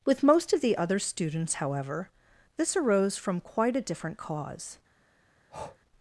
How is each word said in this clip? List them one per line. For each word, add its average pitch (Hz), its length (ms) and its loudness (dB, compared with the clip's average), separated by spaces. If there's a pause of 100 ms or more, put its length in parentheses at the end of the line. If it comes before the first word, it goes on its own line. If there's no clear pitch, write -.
With 269 200 2
most 302 280 6
of 349 100 2
the 233 160 4
other 175 200 0
students, 160 580 -4
however, 139 560 -4 (460)
this 320 200 -2
arose 202 420 2
from 180 240 -4
quite 233 340 0
a 262 60 0
different - 360 -6
cause. 147 600 -10 (1200)